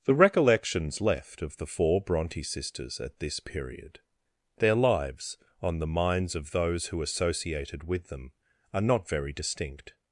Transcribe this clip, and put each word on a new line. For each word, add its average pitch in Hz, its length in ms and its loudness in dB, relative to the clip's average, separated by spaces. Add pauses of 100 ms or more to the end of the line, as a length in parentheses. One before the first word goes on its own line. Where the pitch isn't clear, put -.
The 135 100 6
recollections 123 840 4
left 92 420 -2
of 78 160 -8
the 80 100 -8
four 85 340 2
Bronte 80 420 -2
sisters - 560 -8
at - 200 -10
this 76 200 -6
period - 600 -10 (600)
their 110 160 4
lives, 90 640 0 (240)
on 85 180 0
the 78 80 -2
minds 87 480 0
of 73 160 -8
those 85 360 0
who 85 140 -4
associated 78 840 -4
with 87 240 -4
them, 65 240 -12 (420)
are 98 60 2
not 113 280 2
very 73 240 -2
distinct. - 600 -8 (180)